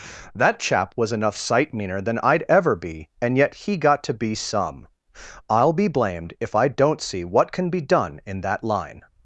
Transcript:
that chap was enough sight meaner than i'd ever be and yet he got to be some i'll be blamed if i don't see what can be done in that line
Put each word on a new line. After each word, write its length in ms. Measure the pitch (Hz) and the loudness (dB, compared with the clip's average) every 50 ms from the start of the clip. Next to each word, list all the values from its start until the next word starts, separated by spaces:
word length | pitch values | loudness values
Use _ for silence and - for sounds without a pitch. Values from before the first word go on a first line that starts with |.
| - - - - - - - | -18 -18 -18 -18 -18 -16 -2
that 240 | 101 127 180 214 | 2 2 2 2
chap 380 | - - - 135 98 90 - _ | 0 -2 0 0 0 0 -2 _
was 140 | - 117 104 | -2 -2 0
enough 260 | 117 107 110 107 101 | 0 0 0 0 -2
sight 380 | - - - 117 120 151 - - | -2 -2 0 2 2 2 0 -4
meaner 260 | 110 101 92 92 98 | -6 -6 -4 -4 -4
than 160 | 95 113 113 113 - | -2 -2 -2 0 2
i'd 200 | 123 151 170 - - | 2 2 2 4 4
ever 260 | 160 190 180 156 110 | 4 4 6 4 0
be 340 | 85 - 87 80 80 80 _ _ _ | 0 -4 -10 -10 -10 -14 _ _ _
and 160 | 120 120 127 | -2 2 4
yet 160 | 131 143 143 - | 4 2 2 0
he 240 | - - - 208 | -8 -6 -4 -4
got 260 | 165 147 147 147 143 - | 2 2 2 2 2 0
to 100 | - 131 | -6 -4
be 180 | 110 120 110 110 | -2 -2 -4 -4
some 540 | - - - - 104 92 80 67 64 - _ _ _ _ _ _ - - - - - - | -4 -6 -4 -2 -2 -2 -2 -6 -12 -20 _ _ _ _ _ _ -20 -20 -20 -20 -20 -2
i'll 260 | - 110 117 123 160 165 | 0 2 4 4 4 4
be 140 | 165 208 | 2 0
blamed 460 | 202 143 135 117 98 87 85 85 82 - _ | 0 2 0 0 0 -2 -6 -10 -12 -8 _
if 160 | 113 - - | -8 -2 2
i 140 | 107 123 143 | 2 2 2
don't 300 | 117 - 135 151 156 151 | 4 4 2 2 2 -2
see 240 | - - - 92 87 | -6 -8 -6 -6 -6
what 280 | 87 92 127 147 - | 0 2 2 2 2
can 180 | - - 185 175 | -2 -4 -2 -2
be 120 | 160 185 | -2 -4
done 380 | 143 - 185 151 101 80 73 - _ | 0 2 2 2 2 -2 -6 -12 _
in 160 | 104 98 95 | -8 -8 -4
that 220 | 90 95 101 - - | -2 -2 -2 -2 -2
line 400 | 113 107 95 80 - 55 - - _ _ _ _ | -2 -2 -2 -4 -6 -14 -20 -20 _ _ _ _